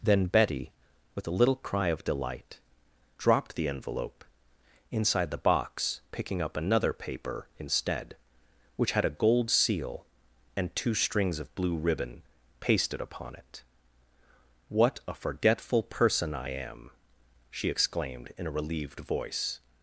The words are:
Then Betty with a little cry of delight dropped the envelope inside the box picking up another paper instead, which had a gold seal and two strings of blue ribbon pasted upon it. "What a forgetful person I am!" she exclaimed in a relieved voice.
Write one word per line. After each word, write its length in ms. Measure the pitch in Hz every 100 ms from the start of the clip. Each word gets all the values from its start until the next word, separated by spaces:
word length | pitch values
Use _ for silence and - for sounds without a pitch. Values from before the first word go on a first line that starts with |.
Then 220 | 104 101
Betty 480 | 92 110 110 67 64 _ _ _ _
with 140 | - 87
a 100 | 90
little 200 | 123 131
cry 320 | - 98 92
of 140 | 78
delight 560 | - 71 64 64 - - _ _ _ _ _ -
dropped 360 | 117 120 -
the 120 | - 76
envelope 580 | 69 62 60 60 _ - _ _ _ _ _ _
inside 400 | 113 107 98 85
the 80 | 76
box 640 | 95 85 - - - - _
picking 300 | - - 92
up 160 | 78 -
another 340 | 85 110 90
paper 560 | - - 65 64 57 - -
instead, 560 | 69 - - 73 55 - _ _ _ _ _ -
which 160 | 120
had 120 | 107
a 60 | 85
gold 400 | 78 110 123 117
seal 560 | - - 92 64 58 - _ _ _ _ -
and 180 | 90
two 200 | - 120
strings 420 | 110 - 104 95 76
of 160 | 73
blue 240 | - 90 82
ribbon 460 | 82 73 62 - - _ _ _
pasted 420 | - 104 - -
upon 340 | - - -
it. 260 | - - - _ _ _ _ _ _ _ _ _ _ _
"What 320 | 107 120 - -
a 60 |
forgetful 680 | - 76 71 110 113 - 120
person 500 | - - 117 - 80
I 160 | 71 64
am!" 440 | 67 60 57 58 _ _ _ _ _ _
she 180 | - 90
exclaimed 640 | 73 - 85 69 62 60 -
in 100 | 85
a 60 |
relieved 480 | 76 76 80 71 -
voice. 580 | 73 76 57 - - - _ _